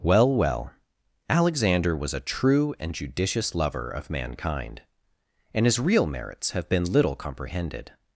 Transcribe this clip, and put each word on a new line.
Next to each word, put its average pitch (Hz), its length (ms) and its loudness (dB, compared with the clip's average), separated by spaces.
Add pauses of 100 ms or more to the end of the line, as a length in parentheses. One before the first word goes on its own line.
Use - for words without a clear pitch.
Well, 110 300 6
well, 69 400 0 (560)
Alexander 107 640 2
was 71 200 -4
a 69 40 -4
true 143 600 2
and 82 160 -6
judicious 87 580 -4
lover 71 380 -2
of - 180 -8
mankind, 62 720 -6 (720)
and 113 140 2
his 117 100 2
real 151 300 2
merits - 440 -8
have 90 160 -4
been 87 240 0
little 92 240 2
comprehended." 69 760 -8 (240)